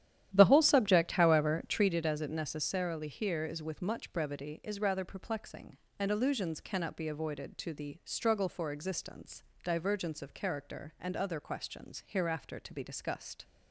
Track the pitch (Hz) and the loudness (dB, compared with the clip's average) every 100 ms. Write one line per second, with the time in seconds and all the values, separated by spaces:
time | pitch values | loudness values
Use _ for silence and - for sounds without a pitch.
0 | _ _ _ 185 185 285 302 269 208 180 | _ _ _ 8 10 10 8 4 8 6
1 | 165 - 170 156 151 156 - - 202 170 | 6 4 6 6 4 -2 -2 2 2 2
2 | 160 151 151 156 151 156 - 190 180 160 | 0 -2 -2 -2 -4 -4 -2 -2 -2 -4
3 | 151 - 208 160 156 160 156 151 180 226 | -6 -4 -2 0 -2 -4 -6 -4 -4 -4
4 | - 175 147 143 147 151 - 202 202 190 | -4 -4 -2 -4 -8 -8 -8 -2 0 0
5 | 180 190 - 220 - - - - _ - | -4 -10 -6 -6 -6 -16 -16 -20 _ -4
6 | 202 214 262 254 175 156 - 190 160 - | -2 2 0 0 -2 -4 -4 -4 -4 -4
7 | 160 151 156 147 139 - - 147 147 - | -6 -4 -4 -4 -8 -8 -8 -6 -8 -10
8 | - - 226 214 185 - 156 147 170 185 | -10 -2 0 2 0 -2 -4 -4 -4 -6
9 | - - - - - - 175 170 175 208 | -8 -14 -14 -18 -20 -10 -2 0 0 -2
10 | 170 151 135 - 196 147 - 139 170 _ | -2 -6 -10 -6 -4 -4 -6 -10 -10 _
11 | 180 180 190 160 - 123 - - - - | -4 -2 -2 -4 -6 -8 -6 -10 -12 -14
12 | - 196 170 160 - - - - - - | -4 -2 0 -2 -6 -12 -8 -8 -8 -6
13 | - - - - - _ _ | -6 -6 -10 -16 -18 _ _